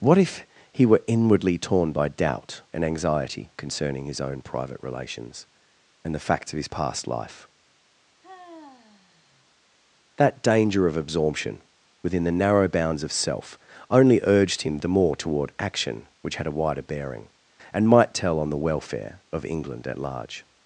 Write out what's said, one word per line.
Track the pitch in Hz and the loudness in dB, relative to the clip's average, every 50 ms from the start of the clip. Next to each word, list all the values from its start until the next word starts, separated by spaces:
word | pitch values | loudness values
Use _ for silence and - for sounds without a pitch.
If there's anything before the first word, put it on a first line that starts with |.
What | 107 135 170 | 6 6 6
if | 196 185 - - - - _ _ - - _ _ | 6 6 2 0 -14 -18 _ _ -20 -20 _ _
he | - 131 | 4 6
were | 110 110 - - | 6 6 4 4
inwardly | - 117 113 113 113 104 90 90 92 87 82 | 0 2 2 6 4 4 4 4 0 -2 -2
torn | - - 98 92 85 80 | -2 0 2 2 2 2
by | 73 73 73 | 0 0 -2
doubt | 71 71 - 85 76 62 - - - - - _ _ - | -2 0 -2 -2 -2 -2 -4 -8 -14 -18 -18 _ _ -6
and | 80 85 | -4 -2
anxiety | 80 80 78 82 82 76 76 67 - - 50 - - _ | -2 -2 -2 -2 0 0 0 -2 -4 -8 -12 -14 -14 _
concerning | - - 71 - - 76 71 69 67 69 | -14 -12 -10 -6 -6 -6 -4 -6 -6 -8
his | 71 69 - | -10 -8 -8
own | 69 67 69 65 | -8 -8 -8 -10
private | - - - 62 65 65 64 - | -12 -8 -8 -8 -6 -8 -12 -12
relations | - 67 62 64 64 62 - 57 58 60 - - - _ _ _ _ _ _ _ _ _ _ _ _ | -10 -10 -10 -10 -10 -12 -12 -14 -14 -16 -18 -20 -20 _ _ _ _ _ _ _ _ _ _ _ _
and | 85 78 | -8 -8
the | 76 - | -6 0
facts | - 85 - - - - | -2 -2 -2 -2 -8 -8
of | |
his | 76 73 - | -8 -8 -8
past | - 85 78 64 55 - - | -6 -6 -6 -4 -6 -8 -8
life? | - 62 58 52 - - - - _ _ _ _ _ _ _ _ _ _ _ _ _ _ _ _ 392 381 370 359 349 339 320 302 277 262 247 226 220 208 196 190 180 _ 165 _ _ _ _ _ _ _ _ _ _ _ _ _ _ _ _ _ _ _ | -6 -6 -6 -8 -12 -16 -20 -20 _ _ _ _ _ _ _ _ _ _ _ _ _ _ _ _ -20 -20 -20 -20 -20 -20 -20 -20 -20 -20 _ _ _ _ _ _ _ _ _ _ _ _ _ _ _ _ _ _ _ _ _ _ _ _ _ _ _ _
That | - 147 135 - - | 2 2 2 2 0
danger | - 123 110 110 110 107 98 101 92 | 2 4 4 4 4 4 4 2 2
of | 85 76 | 2 2
absorption | 80 76 73 80 85 78 78 71 - - - 53 - _ _ _ _ _ _ _ _ | 0 -6 -2 -2 0 0 0 0 -2 -8 -8 -10 -12 _ _ _ _ _ _ _ _
within | - 87 90 87 85 | -4 -2 -2 0 0
the | 85 85 | 0 0
narrow | 90 98 101 104 101 98 | 2 2 4 4 4 2
bounds | 90 - 87 82 80 80 73 | 2 0 0 0 0 -2 -4
of | 78 73 - | -6 -6 -6
self | - - 78 73 - - - - _ _ _ - - - _ | -4 -4 -4 -6 -6 -10 -14 -20 _ _ _ -20 -20 -6 _
only | 107 131 135 131 120 - - | 4 6 8 8 6 6 6
urged | 92 101 101 98 90 - - - | 4 4 4 4 2 0 -4 -4
him | 78 76 73 | -6 -4 -4
the | 73 85 | -2 0
more | 92 98 92 80 69 | 2 4 4 2 0
toward | - - 82 76 73 69 - _ | -2 -4 -4 -2 -2 -2 -4 _
action | - 101 98 - - - 65 57 55 - _ _ _ | -8 -8 -6 -6 -6 -6 -6 -6 -10 -12 _ _ _
which | - 78 - | -10 -8 -8
had | - 76 | -6 -6
a | 78 73 | -6 -4
wider | 76 80 78 71 71 | -2 -2 -2 -2 -4
bearing, | 67 - 76 73 71 67 62 55 53 - _ _ _ _ _ _ - - | -6 -8 -8 -8 -6 -8 -10 -12 -14 -20 _ _ _ _ _ _ -20 -8
and | - 101 107 | -2 0 4
might | 113 117 120 107 - | 8 8 8 6 6
tell | - - - 90 82 | 0 -2 -2 0 0
on | 78 76 76 | 0 -2 -2
the | 73 | -2
welfare | 73 78 80 78 73 - - - 57 50 52 - - _ _ | -2 0 -2 -2 -2 -4 -6 -10 -8 -8 -12 -14 -18 _ _
of | - 80 - | -10 -8 -6
England | - 80 80 - 71 64 58 58 | -6 -6 -6 -6 -8 -12 -10 -8
at | 65 - | -8 -8
large. | - 67 69 65 62 55 - - - - _ _ _ _ | -6 -8 -8 -8 -10 -12 -12 -16 -18 -18 _ _ _ _